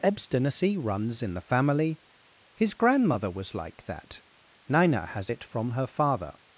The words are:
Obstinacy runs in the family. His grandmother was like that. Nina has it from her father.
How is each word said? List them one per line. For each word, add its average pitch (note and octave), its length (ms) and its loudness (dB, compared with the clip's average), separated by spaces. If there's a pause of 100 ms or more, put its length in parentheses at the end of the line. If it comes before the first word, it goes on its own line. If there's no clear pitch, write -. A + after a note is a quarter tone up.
Obstinacy F#3 720 0
runs A2 440 -2
in F#2+ 140 -4
the F2 120 -8
family. C#3+ 540 2 (540)
His A3 180 0
grandmother G#3+ 560 2
was F#2+ 240 -6
like E2 320 -8
that. - 380 -12 (440)
Nina D3 380 4
has G2 240 -6
it A#2 160 -6
from A#2+ 280 -4
her B2+ 160 -2
father. A#2+ 520 -2 (180)